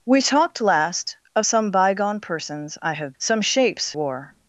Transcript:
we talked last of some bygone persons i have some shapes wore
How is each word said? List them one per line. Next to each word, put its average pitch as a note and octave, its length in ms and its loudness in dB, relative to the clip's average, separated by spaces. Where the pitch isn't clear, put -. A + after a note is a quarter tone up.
we C4 200 4
talked D4+ 380 2
last F3 560 0
of G#3+ 100 2
some G#3+ 300 0
bygone G3 480 2
persons D3+ 600 -8
i E3 120 -4
have D3 240 -8
some A3 240 -2
shapes - 520 0
wore C#3+ 420 -6